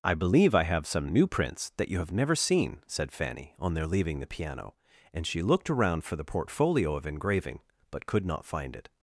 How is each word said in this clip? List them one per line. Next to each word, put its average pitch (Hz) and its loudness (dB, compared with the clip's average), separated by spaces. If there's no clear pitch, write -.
"I 90 2
believe 107 4
I 85 6
have 82 0
some 73 -2
new 95 6
prints - -4
that - -2
you 92 0
have 85 -4
never 139 0
seen," 147 0
said - -4
Fanny 64 -8
on 85 0
their 80 0
leaving 82 0
the 67 -8
piano, 67 -8
and 82 -4
she 82 -2
looked 135 2
around 98 2
for - -4
the 78 -6
portfolio 101 0
of 73 -6
engraving, 78 -2
but - -10
could 101 0
not 85 -2
find 69 -6
it. 60 -14